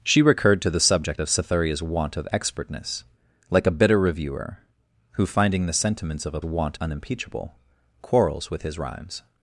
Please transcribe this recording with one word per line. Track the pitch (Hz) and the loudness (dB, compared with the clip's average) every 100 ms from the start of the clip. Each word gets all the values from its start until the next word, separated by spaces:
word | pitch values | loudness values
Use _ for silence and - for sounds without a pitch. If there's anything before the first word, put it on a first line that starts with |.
She | - 151 | 4 6
recurred | 151 135 101 98 | 6 6 4 4
to | 95 | 2
the | 82 | 2
subject | - 90 78 78 | 2 2 0 -4
of | 78 | -2
Cytherea's | - 85 87 82 73 | -2 0 0 0 -2
want | 80 82 76 - | -2 -2 -2 -6
of | - | -4
expertness, | 107 - - - 64 - - - _ _ _ _ | -4 -4 -8 -10 -10 -10 -12 -14 _ _ _ _
like | 92 92 | 2 2
a | |
bitter | 78 107 104 | 4 4 6
reviewer, | 92 80 71 67 - - _ _ _ _ _ | 2 0 -6 -6 -10 -14 _ _ _ _ _
who | - 98 | -2 0
finding | - 101 92 87 | 2 2 2 0
the | |
sentiments | - 110 107 80 76 | -2 -2 -2 -6 -6
of | 76 | -6
a | 76 | -6
want | 82 82 78 - | -4 -2 -4 -4
unimpeachable, | 82 73 - 123 - - - _ _ _ _ _ | -6 -6 -8 -8 -8 -10 -10 _ _ _ _ _
quarrels | - 123 90 71 - | 0 4 4 0 -6
with | 82 | -6
his | 80 76 | -6 -6
rhymes. | 67 - 90 - _ _ | -8 -8 -14 -16 _ _